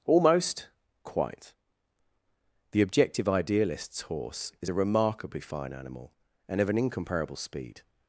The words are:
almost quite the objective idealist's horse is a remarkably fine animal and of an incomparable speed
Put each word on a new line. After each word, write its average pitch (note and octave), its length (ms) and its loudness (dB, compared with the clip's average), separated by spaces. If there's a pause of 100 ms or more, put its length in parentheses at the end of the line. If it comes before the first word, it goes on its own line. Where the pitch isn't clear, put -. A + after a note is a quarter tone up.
almost E3 640 4 (340)
quite - 500 -4 (1160)
the G#2 100 4
objective G#2 460 2
idealist's F#2+ 760 0
horse - 500 -8 (100)
is D#2 80 -4
a F#2 60 -2
remarkably G#2 680 0
fine C#2 320 -8
animal B1+ 400 -14 (360)
and F#2+ 120 -2
of G2 80 2
an A2 100 2
incomparable F2 580 -2
speed B1 460 -12 (260)